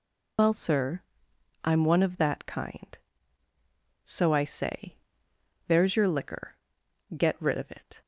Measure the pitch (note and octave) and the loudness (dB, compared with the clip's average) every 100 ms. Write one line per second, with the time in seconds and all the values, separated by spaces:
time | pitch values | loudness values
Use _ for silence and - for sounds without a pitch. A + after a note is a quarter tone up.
0 | _ _ _ - A3 G#3+ - C#3+ C3 F3 | _ _ _ 2 2 2 0 0 0 -6
1 | _ _ _ _ _ _ - D#3+ D#3 F3 | _ _ _ _ _ _ 0 2 4 4
2 | F#3+ F3+ D3+ - - - - - - - | 2 0 -2 -2 -8 -8 -8 -12 -18 -20
3 | _ _ _ _ _ _ _ _ _ _ | _ _ _ _ _ _ _ _ _ _
4 | - - E3+ D3+ C#3+ - - - - _ | -8 0 2 2 -2 -6 -6 -6 -14 _
5 | _ _ _ _ _ _ - E3 F#3+ A3 | _ _ _ _ _ _ 0 2 2 2
6 | G3+ D3 - - - _ _ _ _ _ | 0 -2 -6 -12 -12 _ _ _ _ _
7 | _ D3+ D#3+ - D3+ - - - _ - | _ -2 -2 0 -2 -2 -6 -14 _ -20